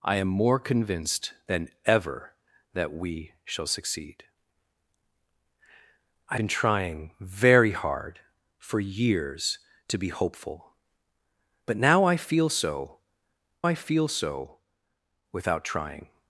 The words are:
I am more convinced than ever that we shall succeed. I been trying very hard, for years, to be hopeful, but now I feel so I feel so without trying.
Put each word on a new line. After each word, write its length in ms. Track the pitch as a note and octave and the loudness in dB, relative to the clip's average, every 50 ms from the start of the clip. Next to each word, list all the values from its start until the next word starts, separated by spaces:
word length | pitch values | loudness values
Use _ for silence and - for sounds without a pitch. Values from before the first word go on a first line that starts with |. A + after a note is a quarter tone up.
| - | 0
I 120 | - G2+ | 0 0
am 120 | G2 F#2+ | 2 2
more 300 | F#2+ F#2+ G2 A2 A#2+ B2+ | 0 2 2 4 4 4
convinced 760 | C3 - - C3 A#2 A2+ G#2 F#2 E2+ D#2+ D2+ - - - - - _ _ | 2 2 0 0 0 0 0 -4 -4 -2 -4 -4 -4 -6 -10 -14 _ _
than 240 | - F#2 E2+ E2 - _ _ _ | -4 -2 -2 -2 -6 _ _ _
ever 480 | G#2+ A2 A2 E2 D#2 C2 A#1 - - _ _ _ _ _ _ _ _ _ | 4 4 4 4 -2 -8 -10 -12 -18 _ _ _ _ _ _ _ _ _
that 180 | F#2 E2+ D2 | -4 -4 -4
we 420 | D2 D#2+ F2+ F2 E2 E2 D#2+ - _ _ _ | -4 -6 -6 -6 -6 -6 -10 -14 _ _ _
shall 220 | - - - D#2+ | -10 -8 -6 -4
succeed. 560 | - - - - - - E2 D#2 D2+ - - - _ _ _ _ _ _ _ _ _ _ _ _ _ _ _ _ _ _ _ _ _ _ _ _ _ _ _ _ - - - - _ _ _ _ _ _ _ _ | -4 -6 -6 -4 -8 -8 -8 -8 -14 -16 -20 -20 _ _ _ _ _ _ _ _ _ _ _ _ _ _ _ _ _ _ _ _ _ _ _ _ _ _ _ _ -20 -20 -20 -20 _ _ _ _ _ _ _ _
I 120 | - - | -6 -4
been 140 | A#2 G#2+ G2 | -2 -2 -2
trying 640 | - - - A2+ G#2+ G2 F#2+ F2 D#2 D#2 D#2 E2 _ _ | -2 2 2 2 2 2 0 -2 -6 -8 -12 -14 _ _
very 520 | - F#2 F#2+ G2+ B2 B2+ B2+ B2 A#2 G#2+ | -16 -14 -2 4 6 8 8 8 8 6
hard, 460 | F#2+ - - D2+ C#2 C#2 D2+ D#2+ E2 - - _ _ _ _ _ _ _ | 2 -2 -2 -4 -4 -4 -6 -12 -16 -18 -20 _ _ _ _ _ _ _
for 200 | - - - A2 | -10 -4 -4 -2
years, 800 | G2+ G2 F#2+ G#2 A#2+ A#2 G2+ E2+ D2 C#2 C#2 - - - - - _ _ _ _ _ - | -2 -4 -4 0 2 2 2 2 0 -4 -8 -6 -6 -6 -6 -6 _ _ _ _ _ -6
to 80 | - | -4
be 120 | F#2+ F#2+ E2+ | -4 -2 -6
hopeful, 680 | - - F#2+ E2+ - - - D#2+ D#2 E2 - - _ _ _ _ _ _ _ _ _ _ _ _ _ _ _ _ _ _ _ | -2 -2 -2 -2 -2 -8 -12 -12 -12 -12 -16 -20 _ _ _ _ _ _ _ _ _ _ _ _ _ _ _ _ _ _ _
but 140 | - A2 G#2+ | -4 -2 4
now 260 | B2+ C#3+ E3 F#3+ G3 | 4 6 6 6 6
I 140 | F3 F3 D#3+ | 4 2 0
feel 320 | - - D#3 E3 D#3+ D3+ | -2 0 0 2 2 2
so 480 | - - - D#2+ D2 C#2 C#2 C2+ - _ _ _ _ _ _ _ _ _ _ _ _ _ | 0 -2 -2 -2 -4 -6 -8 -10 -14 _ _ _ _ _ _ _ _ _ _ _ _ _
I 140 | - E3+ E3+ | -2 -2 -2
feel 320 | - - - D#3 D#3+ D#3 C#3+ | -2 -2 -2 0 0 0 0
so 500 | - - - D2+ C#2+ C2+ C2+ C2+ - _ _ _ _ _ _ _ _ _ _ _ _ _ _ _ | -2 -4 -4 -4 -4 -8 -10 -12 -16 _ _ _ _ _ _ _ _ _ _ _ _ _ _ _
without 320 | - F#2 - - E2+ D#2+ - | -10 -4 0 0 0 0 -2
trying. 460 | - - D#2+ D2+ D2+ C#2+ D2 D2+ _ _ _ _ | -4 -4 -4 -4 -6 -10 -12 -16 _ _ _ _